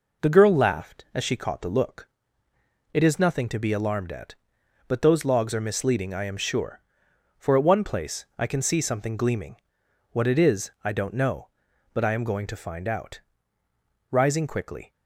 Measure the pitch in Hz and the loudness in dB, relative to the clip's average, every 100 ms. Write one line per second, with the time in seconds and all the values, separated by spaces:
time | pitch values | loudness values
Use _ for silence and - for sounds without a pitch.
0 | _ _ 151 175 208 160 110 80 - - | _ _ 6 8 8 6 2 0 -10 -20
1 | - 131 - 127 - 67 90 110 - - | -10 -8 -4 -4 -4 -6 -2 -2 -2 -6
2 | - _ _ _ _ _ _ _ _ 156 | -20 _ _ _ _ _ _ _ _ 2
3 | 160 147 180 - 120 110 110 104 107 104 | 2 4 0 0 -4 -2 -2 0 -2 -4
4 | 90 67 55 - _ _ _ _ _ 127 | -6 -12 -14 -20 _ _ _ _ _ 2
5 | 156 165 139 123 113 113 110 - 131 117 | 4 4 2 0 0 -4 -4 -2 0 0
6 | 95 95 101 98 - 120 - - _ _ | -2 -6 -8 -6 -4 -4 -4 -12 _ _
7 | _ _ _ _ - 135 151 202 202 98 | _ _ _ _ 2 2 4 2 0 -6
8 | 76 - - - 120 135 - 165 - 110 | -6 -12 -14 -6 -4 -2 -2 -2 -2 -6
9 | 113 110 120 117 73 - _ _ _ _ | -6 -2 -2 -2 -8 -16 _ _ _ _
10 | _ 120 117 127 170 98 - _ 107 101 | _ -2 2 4 4 2 -6 _ -4 -4
11 | 98 117 131 76 - _ _ _ _ 117 | -4 -2 -2 -2 -12 _ _ _ _ -2
12 | 110 113 117 101 101 104 - 85 98 107 | -2 -2 -2 -4 -4 -10 -10 -8 -6 -6
13 | - - _ _ _ _ _ _ _ _ | -8 -18 _ _ _ _ _ _ _ _
14 | _ 127 139 151 151 101 - 65 - _ | _ 2 2 0 -4 -6 -8 -14 -14 _